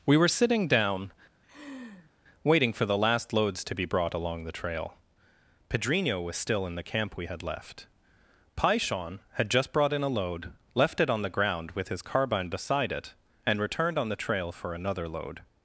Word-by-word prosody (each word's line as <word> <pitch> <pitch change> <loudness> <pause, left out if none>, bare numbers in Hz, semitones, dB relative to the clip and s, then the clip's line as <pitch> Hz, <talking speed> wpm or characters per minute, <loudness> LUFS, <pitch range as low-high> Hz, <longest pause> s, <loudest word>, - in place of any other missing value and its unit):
We 140 +1 +7
were 175 +2 +7
sitting 230 +2 +4
down, 100 -8 +3 1.3
waiting 145 -6 +6
for 115 - 0
the 100 -2 +2
last 115 +2 +2
loads 105 -4 +1
to - - -6
be - - -1
brought 85 -2 0
along 85 -1 -4
the 80 - -8
trail. - - -5 0.7
Pedrinho 120 - +1
was 85 -1 -6
still 100 -2 -1
in 85 - -7
the 85 - -6
camp 110 -2 -3
we 90 -2 -6
had 85 -2 -9
left. - - -9 0.7
Paishon 90 +3 +1
had 115 -4 0
just 130 +3 +3
brought 145 -1 +3
in 145 -1 0
a 140 - +1
load, 90 -8 -4 0.2
left - - +3
it - - +4
on 110 - +1
the 100 -2 -3
ground 90 -4 0
with 95 -2 -5
his 90 - -5
carbine 110 -4 0
beside - - -1
it, - - -7 0.3
and 105 -1 +2
returned 165 +10 0
on 130 -6 0
the 105 - -3
trail 90 -3 -2
for 85 - -8
another 90 0 -4
load. 80 0 -9
105 Hz, 190 wpm, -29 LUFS, 90-130 Hz, 1.3 s, We